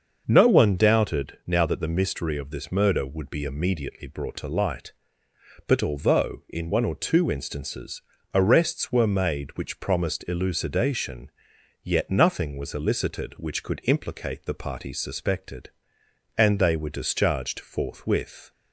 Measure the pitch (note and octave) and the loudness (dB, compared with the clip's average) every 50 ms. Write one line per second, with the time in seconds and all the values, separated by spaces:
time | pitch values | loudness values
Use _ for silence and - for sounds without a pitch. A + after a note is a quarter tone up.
0 | _ _ _ _ _ - A2 D#3 A3 B3+ G#3+ D#3 A#2 G#2 F#2+ F2+ G#2+ G#2 A2+ A2+ | _ _ _ _ _ 6 8 8 8 10 8 8 8 6 6 4 4 6 6 4
1 | G#2+ - D#2+ D2 C#2 C#2+ - _ _ - E2+ F2 E2+ D#2 E2 - D#2+ D#2 E2 F2+ | 2 2 0 -4 -4 -4 -10 _ _ 0 2 2 2 2 0 -2 -2 -2 0 0
2 | F#2+ - - - E2+ D#2+ D2+ C#2+ C2+ C#2 D2 C#2+ - - F#2 G2 G#2 G#2 E2 D2 | 0 -2 -2 -4 -4 -2 -2 -4 -6 -6 -8 -10 -8 -4 0 2 2 2 2 0
3 | C#2 C2+ C#2+ D#2 C#2+ - - D2 C#2+ C#2 C2+ D2 E2 F#2 F#2 D#2 C#2+ B1+ _ - | -2 -4 -6 -8 -8 -6 -6 -6 -6 -4 -4 -2 -2 -2 -2 -2 -4 -10 _ -12
4 | - C#2 _ - C#2+ C2 - - - C#2+ D2+ G2 G#2 F2 C2 - _ - _ _ | -14 -12 _ -6 -6 -6 -6 -8 -8 -4 -2 -2 -2 -2 -4 -6 _ -20 _ _
5 | _ _ _ _ _ _ _ _ _ - - - _ - C3+ B2+ A2 D#2+ D2 D2 | _ _ _ _ _ _ _ _ _ -20 -20 -20 _ 0 0 2 2 -4 -4 0
6 | D#2+ A2+ D#3 C#3+ C#2+ A#1+ B1 B1 _ - - E2 E2 E2+ F#2 A#2 A2+ F2+ D2+ - | 0 2 2 2 0 -2 -6 -12 _ -10 -8 -6 -4 0 0 0 0 0 -2 -4
7 | - - - F3 F3+ A#2+ D2+ C#2 - - - D2 C2+ - - B1+ A#1 - - - | -4 0 2 2 2 2 -2 -4 -6 -8 -8 -8 -8 -8 -12 -12 -12 -12 -14 -16
8 | _ _ _ _ _ _ - G2 F#2+ G2+ B2 D#3+ E3+ - - - - - - B2 | _ _ _ _ _ _ 2 2 6 6 6 6 4 2 -4 -8 -6 0 2 2
9 | A2+ G#2+ G2 F#2+ F#2 F2 D2+ C#2+ C#2+ - - - E2+ - - _ - - F#2+ F2 | 2 4 2 2 2 0 0 -2 -4 -6 -6 -6 -6 -6 -8 _ -2 0 0 2
10 | F2 D#2+ - - - - F2+ F2 F#2 F#2+ F2 - - D2+ C#2 F2+ A2 C#3+ C3 - | 2 -2 -4 -6 -6 -4 -2 0 0 -2 -2 -2 -4 -2 0 0 0 0 -2 -4
11 | - - B1+ A#1+ C2 - _ _ _ _ _ _ _ _ _ _ _ F2+ F2 D#2+ | -6 -8 -10 -12 -14 -18 _ _ _ _ _ _ _ _ _ _ _ 0 0 0
12 | - - F#2 G2+ D3+ F#3 - - E2 D2 C#2+ C#2 C#2+ - - D2 D2+ F#2+ A#2+ - | 2 2 2 4 4 4 2 -2 -4 -4 -4 -8 -8 -6 -6 -2 -2 -2 -2 0
13 | - - - - C2 C2 - - D#2+ D#2 - - - - E2 - - - C#3+ D3+ | -4 -4 -4 -4 -8 -8 -8 -8 -8 -6 -6 -6 -6 -6 -8 -4 0 0 0 0
14 | - - D#2+ - - D2 C2+ - _ - - _ - C#2 C2+ - - C#2 C2 - | 0 -8 -8 -6 -8 -8 -8 -6 _ -8 -8 _ -6 -6 -6 -6 -8 -10 -8 -8
15 | - - - - _ G2 F#2+ F2+ _ - - B1+ - - _ _ _ _ _ _ | -8 -8 -10 -6 _ -2 -4 -4 _ -12 -14 -12 -14 -16 _ _ _ _ _ _
16 | _ _ _ _ _ _ _ - A2 G#2 G#2 G2 F#2+ E2+ E2 D#2+ D2+ D2+ - - | _ _ _ _ _ _ _ 2 4 4 4 4 4 2 2 0 -2 -6 -6 -6
17 | - - - - G2+ F2 D2+ C2+ B1+ - - - - _ - - C#2+ B1+ - - | -6 -6 0 0 2 2 2 0 -4 -6 -8 -10 -12 _ -4 -4 -4 -4 -6 -8
18 | - A2 G#2 D#2+ B1 - - - - - _ _ _ _ | -2 0 0 0 0 -6 -16 -20 -20 -20 _ _ _ _